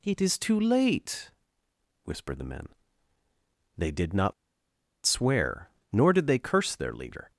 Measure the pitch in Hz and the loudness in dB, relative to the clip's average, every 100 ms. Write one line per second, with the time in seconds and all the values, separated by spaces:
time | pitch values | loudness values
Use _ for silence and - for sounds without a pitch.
0 | 202 196 190 - - 214 226 247 262 156 | -2 0 0 0 0 2 4 4 4 0
1 | - - - _ _ _ _ _ _ _ | -4 -12 -12 _ _ _ _ _ _ _
2 | - - - 65 65 64 - _ _ _ | -10 -10 -8 -10 -10 -12 -14 _ _ _
3 | _ _ _ _ _ _ _ - 80 76 | _ _ _ _ _ _ _ -4 -4 -2
4 | 85 95 95 _ _ _ _ _ _ _ | -2 0 0 _ _ _ _ _ _ _
5 | - - 123 135 67 - - _ _ 104 | -2 0 0 2 0 -4 -14 _ _ 4
6 | 160 185 151 127 - 190 - - 62 57 | 4 4 2 0 2 0 0 -6 -6 -6
7 | 64 - - | -12 -14 -18